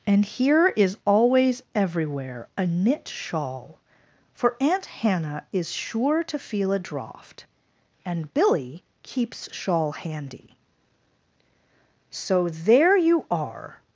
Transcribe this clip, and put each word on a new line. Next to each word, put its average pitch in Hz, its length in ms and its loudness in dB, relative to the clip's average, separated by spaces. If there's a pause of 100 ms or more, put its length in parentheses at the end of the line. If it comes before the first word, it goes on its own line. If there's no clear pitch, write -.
And 202 180 4
here 302 500 2
is 196 300 2
always 247 580 4 (120)
everywhere 147 720 -2 (100)
a 185 80 0
knit 180 420 0
shawl, 139 720 -6 (540)
for - 260 0
Aunt 349 260 0
Hannah 160 680 -4
is 175 200 -2
sure 285 520 -2
to 302 160 -6
feel 196 340 -2
a 196 60 0
draught, - 680 -12 (600)
and 170 280 -6
Billy 170 500 0 (200)
keeps - 500 -6
shawl 165 380 -2
handy. 151 680 -12 (1500)
So 180 400 0
there 233 480 4
you 330 320 2
are! 113 520 -6 (140)